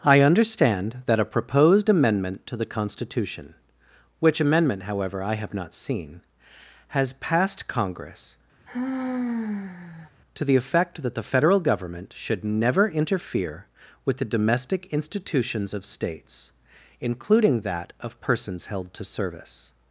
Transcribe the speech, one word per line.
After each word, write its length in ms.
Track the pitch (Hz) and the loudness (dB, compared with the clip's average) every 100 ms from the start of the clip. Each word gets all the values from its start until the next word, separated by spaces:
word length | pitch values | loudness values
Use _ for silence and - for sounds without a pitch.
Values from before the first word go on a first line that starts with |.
I 180 | 151 139 | 8 8
understand 800 | 139 180 226 - 127 95 101 127 | 8 6 2 4 2 4 -2 -6
that 140 | - 110 | 0 2
a 60 | |
proposed 640 | 107 120 - 139 156 202 208 | 2 -2 0 4 6 6 4
amendment 600 | 190 123 104 92 95 - | 4 4 2 -2 -6 -10
to 100 | 113 | -6
the 80 | |
Constitution 880 | - 113 104 - 120 - 101 - 69 - _ _ _ _ _ _ | -4 -2 -4 -6 -6 -4 -4 -8 -16 -20 _ _ _ _ _ _
(which 220 | 160 156 | 2 4
amendment, 420 | 147 160 160 98 | 2 4 2 0
however, 380 | 98 101 95 95 | -4 -4 -2 -4
I 140 | 98 | -4
have 180 | 110 107 | -4 -4
not 220 | 98 85 | -6 -8
seen) 460 | - - 113 73 87 _ _ _ - - - _ | -10 -6 -6 -6 -16 _ _ _ -20 -20 -20 _
has 260 | 139 131 | -2 -2
passed 540 | - - 165 190 - - | -4 -2 0 0 -4 -6
Congress, 680 | 123 95 90 78 - - - _ _ - 247 254 262 254 254 240 233 220 202 196 180 175 165 160 _ _ - | -2 -2 -4 -14 -14 -18 -20 _ _ -12 -6 -6 -4 -6 -4 -4 -4 -4 -6 -8 -14 -16 -18 -20 _ _ -6
to 80 | |
the 100 | 139 | 2
effect 480 | 131 - 170 180 - | 2 2 0 0 -4
that 140 | 127 117 | -6 -6
the 80 | |
Federal 340 | 104 131 151 196 | 0 2 4 4
Government 560 | 147 101 90 87 95 - | 2 0 -2 -10 -12 -14
should 280 | - 98 | -6 -4
never 440 | 104 107 117 151 208 | 0 2 2 4 2
interfere 760 | 156 156 185 - 110 85 76 - _ - _ | 0 0 -2 -2 -2 -2 -6 -18 _ -20 _
with 140 | - 127 | -4 -2
the 60 | |
domestic 640 | 113 110 107 123 - 185 - | -2 2 2 2 0 -4 -2
institutions 840 | 151 - 196 - 139 117 110 101 | -4 -4 -8 -2 -2 -2 -4 -4
of 100 | 104 | -6
States, 680 | - - 95 78 - - - _ _ - - _ | -8 -6 -6 -6 -12 -14 -14 _ _ -20 -20 _
including 600 | 123 123 - 220 208 120 | -6 -6 2 4 6 2
that 300 | 98 87 87 - | 0 -4 -6 -10
of 220 | 117 - | -12 -8
persons 460 | - 117 - 90 | -2 -2 -2 -8
held 280 | - 101 90 | -6 -8 -8
to 120 | - | -10
service. 680 | 101 - 95 85 - - - _ _ | -8 -4 -4 -6 -16 -16 -18 _ _